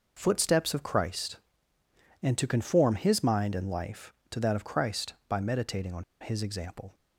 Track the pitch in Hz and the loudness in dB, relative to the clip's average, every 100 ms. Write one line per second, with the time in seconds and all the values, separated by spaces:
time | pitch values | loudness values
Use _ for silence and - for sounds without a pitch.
0 | _ - 185 202 - 160 - 147 - 107 | _ -2 0 0 4 2 2 -6 0 0
1 | 87 - - - _ _ _ _ _ _ | 0 -4 -8 -12 _ _ _ _ _ _
2 | _ _ 135 123 131 120 - 175 131 104 | _ _ -2 0 0 0 4 6 6 4
3 | 196 214 127 107 104 98 95 87 87 110 | 2 2 2 2 0 -2 -4 -4 -6 -10
4 | - _ _ 120 113 104 - 151 127 - | -18 _ _ -2 0 0 -2 -2 -2 -4
5 | - - _ 101 98 127 117 98 90 87 | -10 -14 _ -2 0 -2 -2 -4 -6 -8
6 | 85 _ - 110 107 104 85 - - _ | -10 _ -6 -4 -4 -6 -10 -12 -16 _
7 | _ | _